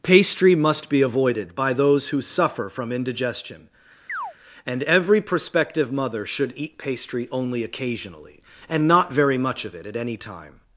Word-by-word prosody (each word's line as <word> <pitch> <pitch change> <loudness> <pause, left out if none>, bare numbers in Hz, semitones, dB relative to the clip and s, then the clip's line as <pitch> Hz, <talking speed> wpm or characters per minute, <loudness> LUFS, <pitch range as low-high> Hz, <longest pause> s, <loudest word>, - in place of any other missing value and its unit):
Pastry 185 0 +8
must 155 -1 +1
be 140 -1 +3
avoided 120 -8 -1
by 135 +6 -1
those 140 +1 +2
who 140 -3 -2
suffer 100 - +1
from 120 +4 -8
indigestion; 125 -1 -5 1.0
and 125 +1 -5
every 185 +6 +4
prospective 160 - 0
mother 125 -6 -4
should 135 -3 -2
eat 150 +2 -10
pastry 125 -2 -4
only 125 -3 -4
occasionally, 110 - -8 0.3
and 155 -1 0
not 170 -4 +4
very 140 -1 +2
much 130 -3 -2
of - - -12
it - - -16
at 105 +3 -8
any 120 -1 -6
time. 90 -8 -13
130 Hz, 155 wpm, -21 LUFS, 120-155 Hz, 1.0 s, Pastry